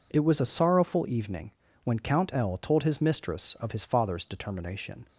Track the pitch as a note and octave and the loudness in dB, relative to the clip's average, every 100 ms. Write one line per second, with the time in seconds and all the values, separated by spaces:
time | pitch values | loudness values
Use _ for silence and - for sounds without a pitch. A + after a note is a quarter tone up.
0 | _ D3+ D3+ D3+ B2+ - E3+ F3+ F3 F3+ | _ 2 4 4 2 4 4 4 4 0
1 | - A#2+ G2+ F2+ - _ _ _ - A2+ | 0 -2 -2 -6 -10 _ _ _ -2 -2
2 | - D3 F#3+ C3 G#2 F2+ - D#3 D#3 D3 | 2 0 2 0 -2 -2 0 2 2 0
3 | D#3 D3+ - D#2+ - - A2+ A2+ - B2 | 0 0 -4 -4 -4 -4 -6 -6 0 0
4 | G#2+ F2+ - F#2+ - F#2+ F2 G#2 - G#2+ | 2 -4 -6 -8 -8 -6 -8 -8 -10 -14
5 | A#2+ | -18